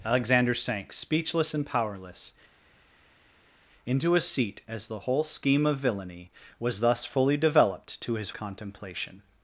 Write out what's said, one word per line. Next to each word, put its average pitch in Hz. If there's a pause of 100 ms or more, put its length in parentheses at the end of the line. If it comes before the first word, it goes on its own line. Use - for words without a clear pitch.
Alexander 120
sank, 104
speechless 160
and 151
powerless, 101 (1600)
into 143
a 170
seat 117
as 110
the 107
whole 135
scheme 143
of 147
villainy 92 (280)
was 117
thus 120
fully 139
developed 139
to 117
his 107
contemplation. 98 (220)